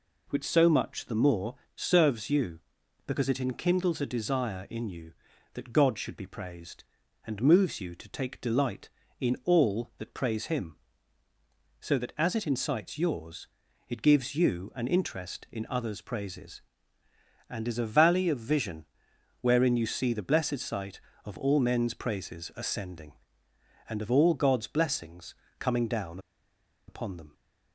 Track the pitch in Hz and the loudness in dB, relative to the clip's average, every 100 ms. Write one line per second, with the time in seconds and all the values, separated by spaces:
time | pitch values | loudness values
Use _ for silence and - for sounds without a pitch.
0 | _ _ _ 139 - 170 170 147 - - | _ _ _ -6 2 4 6 4 0 -8
1 | - 110 139 104 104 - _ - - 180 | -4 2 4 2 -2 -8 _ -12 2 6
2 | 151 117 - 143 98 82 _ _ _ _ | 6 2 -2 0 0 -6 _ _ _ _
3 | - 139 131 135 131 - 175 180 175 165 | -6 -2 0 0 -2 0 0 2 0 -2
4 | 131 123 110 135 120 92 95 117 117 85 | -2 -4 -2 -2 0 -4 -6 -6 -6 -6
5 | 82 - _ _ _ - 120 131 139 117 | -12 -18 _ _ _ -12 0 4 4 2
6 | - - 95 - 92 87 85 - _ _ | -8 -8 -10 -8 -8 -10 -14 -18 _ _
7 | _ _ - 101 131 185 180 - 90 85 | _ _ -8 0 6 6 4 -2 -8 -10
8 | - - 131 - 120 120 135 98 - _ | -12 -8 -8 -6 -2 0 0 -4 -14 _
9 | _ _ 123 120 - 175 117 101 117 _ | _ _ -2 -2 2 4 4 0 -6 _
10 | 117 - 127 110 - 156 85 - _ _ | -14 -4 -2 -2 -2 -4 -4 -12 _ _
11 | _ _ _ _ _ _ _ _ - 135 | _ _ _ _ _ _ _ _ -2 -2
12 | 120 - 170 220 156 131 - 117 - - | -2 -2 -2 0 -2 -2 -2 -4 -6 -2
13 | 170 90 82 - - _ _ _ _ 120 | -2 -2 -6 -14 -18 _ _ _ _ 2
14 | 151 147 123 139 165 87 95 131 117 180 | 6 4 4 2 2 2 -6 -4 0 0
15 | 175 95 92 - - 113 110 127 117 101 | 0 -6 -8 -12 -10 -8 -4 -2 -2 -6
16 | - 113 101 78 - - _ _ _ _ | -6 -6 -4 -8 -14 -18 _ _ _ _
17 | _ _ _ _ _ 120 113 113 113 127 | _ _ _ _ _ -6 -4 -2 2 4
18 | 165 180 185 131 113 151 107 80 - _ | 4 4 0 -2 0 0 0 -8 -14 _
19 | _ _ _ _ 123 123 127 120 113 - | _ _ _ _ 2 4 4 4 0 0
20 | 127 107 92 156 - 135 - 104 98 - | -2 -2 0 0 0 -6 -4 -6 -6 -12
21 | _ _ - 98 139 147 123 123 120 - | _ _ -12 -4 2 4 4 2 0 -2
22 | 127 101 - 85 - - - - 92 87 | -4 -4 -6 -12 -12 -8 -6 -6 -6 -10
23 | 76 - _ _ _ _ _ _ - 110 | -14 -18 _ _ _ _ _ _ -6 -4
24 | 107 127 170 147 139 160 - 151 139 - | 4 6 6 4 2 2 0 -2 0 -2
25 | 82 87 - - _ _ - 123 117 113 | -8 -14 -18 -20 _ _ -2 0 0 -2
26 | 85 90 - _ _ _ _ _ - - | -4 -10 -16 _ _ _ _ _ -20 -8
27 | 110 87 76 _ _ _ _ | -8 -8 -12 _ _ _ _